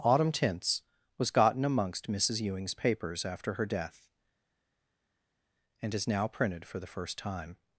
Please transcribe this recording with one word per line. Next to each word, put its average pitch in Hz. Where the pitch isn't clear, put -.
"Autumn 147
Tints" 98
was 123
gotten 120
amongst 117
Missus 110
Ewing's 95
papers 90
after 95
her 107
death, 90
and 110
is 104
now 104
printed 92
for -
the 87
first 90
time. 87